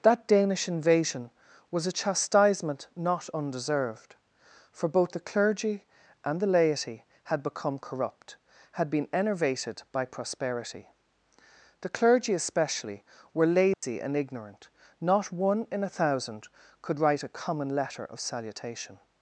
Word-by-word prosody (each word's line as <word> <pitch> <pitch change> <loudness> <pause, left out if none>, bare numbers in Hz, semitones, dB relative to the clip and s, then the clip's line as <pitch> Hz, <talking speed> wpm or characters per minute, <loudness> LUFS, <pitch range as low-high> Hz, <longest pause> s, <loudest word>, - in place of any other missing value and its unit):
That 230 +1 +6
Danish 200 -3 +5
invasion 165 -7 +2 0.4
was 175 -1 -2
a 185 - 0
chastisement 195 -4 +3
not 175 0 -1
undeserved, 135 -4 -3 0.6
for 170 - -2
both 175 +2 +3
the 175 - -6
clergy 210 +2 0 0.4
and 150 +4 -2
the 210 - +1
laity 155 - +2 0.2
had 155 -3 -1
become 145 -1 -4
corrupt, - - -7 0.4
had 170 -4 -2
been 150 -2 0
enervated 170 - 0
by 130 -1 -1
prosperity. 125 -1 -6 0.9
The - - -6
clergy 235 -1 +5
especially 140 - -1 0.3
were 160 +1 +4
lazy 185 -8 +3
and 140 - -4
ignorant; 125 -8 -6 0.3
not 190 +4 +3
one 195 +5 +1
in 200 - -2
a 195 - -2
thousand 130 - -1 0.4
could 160 -3 -3
write 150 -2 +3
a 135 - -11
common 150 -6 -4
letter 140 -1 -3
of - - -15
salutation. 115 -1 -7
160 Hz, 130 wpm, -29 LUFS, 135-190 Hz, 0.9 s, That